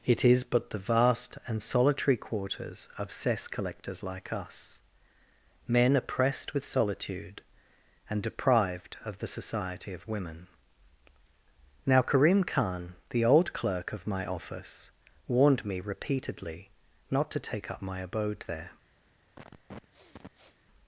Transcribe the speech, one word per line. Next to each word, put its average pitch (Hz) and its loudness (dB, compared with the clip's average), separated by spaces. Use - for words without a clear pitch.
It 123 4
is 123 6
but - 0
the 104 -4
vast 117 2
and 110 -2
solitary 131 4
quarters 98 -6
of 101 -6
cess - 0
collectors 92 -6
like 92 -8
us, - -8
men 123 4
oppressed - -2
with 139 -2
solitude 98 -2
and 107 -2
deprived 104 2
of 101 -8
the 113 -4
society 95 -4
of 90 -12
women. 90 -6
Now, 131 6
Karim 165 4
Khan, 90 -2
the 117 2
old 147 6
clerk 92 -4
of 101 -8
my 95 -2
office, - -8
warned 131 4
me 95 -2
repeatedly 95 -6
not 135 0
to - -2
take - -6
up 95 -8
my 95 -4
abode 104 -4
there. 85 -8